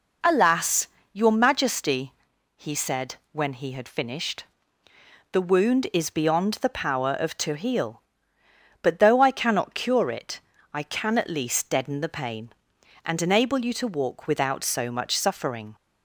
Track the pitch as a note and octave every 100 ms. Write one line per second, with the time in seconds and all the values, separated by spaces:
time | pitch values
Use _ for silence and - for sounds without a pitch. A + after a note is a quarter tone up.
0 | _ _ - D4+ F3 E3+ - - - _
1 | _ G3 A3+ A3 A#3+ C#4+ B3+ - - C3
2 | C3+ _ _ _ _ _ D#3 D3 - C3
3 | C3 - _ D3+ C#3+ B2+ C#3 C3 B2 -
4 | A#2+ C#3 - - - _ _ _ _ _
5 | - - _ F#3 F3+ F#3+ G#3+ B3+ B3+ F3
6 | D#3+ - D#3 D#3+ G3 G#3 B3+ - D#3+ C3
7 | C3 C#3 D#3+ - E3 D3 A3+ A#3+ A#2 A2+
8 | _ _ _ _ _ _ _ _ F3 E3
9 | G#3+ B3 C4+ B3+ A#3+ G3 - - - B3+
10 | D3 A2+ - - _ _ _ D3 D3+ -
11 | A3 A3+ - D#3 A#2+ - - C#3 C3+ C#3+
12 | D#3 - B2+ A2 A#2 _ _ _ _ -
13 | - E3 E3+ G#3 B3 C4+ A#3+ A#3 B3 D#3
14 | B2+ - - D3 C3+ C3+ - - A#2+ B2
15 | - - G3 - D3 A#2 G#2+ G#2+ _ _